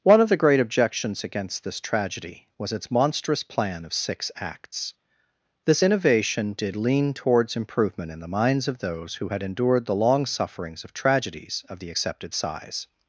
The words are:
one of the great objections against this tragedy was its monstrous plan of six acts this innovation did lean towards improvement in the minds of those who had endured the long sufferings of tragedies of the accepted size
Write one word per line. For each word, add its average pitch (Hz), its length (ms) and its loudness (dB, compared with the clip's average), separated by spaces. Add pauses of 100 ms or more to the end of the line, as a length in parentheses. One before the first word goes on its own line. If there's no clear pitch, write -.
one 208 160 10
of 220 100 4
the 196 80 4
great 147 220 6
objections 113 640 0
against 95 400 -6
this - 160 -8
tragedy 92 680 -6 (100)
was 101 140 -6
its 107 180 -6
monstrous 143 540 0
plan 92 420 -4
of 80 80 -10
six - 420 -4
acts - 600 -10 (720)
this 156 180 4
innovation 127 720 2
did 101 240 -4
lean 135 360 2
towards 120 440 2
improvement 104 520 -2
in 80 120 -12
the 82 60 -10
minds 127 420 0
of 127 80 -6
those 85 380 -8
who 104 120 -6
had 98 160 -4
endured 123 420 0
the 101 100 0
long 127 300 2
sufferings - 600 -6
of - 80 -20
tragedies 123 760 -2
of 92 120 -12
the 87 120 -12
accepted - 460 -6
size - 540 -8 (220)